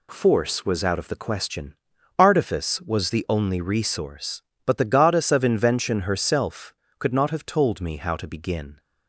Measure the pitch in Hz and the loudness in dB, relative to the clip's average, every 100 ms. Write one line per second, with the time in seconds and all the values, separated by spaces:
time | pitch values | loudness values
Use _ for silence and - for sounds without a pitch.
0 | _ - 202 110 73 - - 87 92 85 | _ 2 4 4 0 -4 -4 -2 0 -2
1 | - 85 - 101 - - 71 _ _ _ | -4 -10 -6 -4 -4 -8 -12 _ _ _
2 | _ - 190 175 - 78 - - 87 107 | _ 4 6 6 0 -4 -4 -8 -2 -2
3 | 90 117 - 107 101 92 87 104 - - | 0 -2 0 0 0 -2 -2 -2 -2 -6
4 | 71 73 - - _ _ - 127 107 131 | -8 -10 -12 -14 _ _ -2 0 2 4
5 | 160 170 - 143 123 113 117 120 - 110 | 4 4 2 2 2 2 2 2 0 -2
6 | 92 98 - 147 95 - - _ _ _ | -2 -2 0 0 0 -6 -20 _ _ _
7 | 139 127 147 156 - 156 131 101 85 76 | 0 0 0 -4 -4 2 2 2 -4 -4
8 | 85 82 82 80 87 85 71 71 _ _ | -4 -6 -6 -8 -4 -6 -6 -16 _ _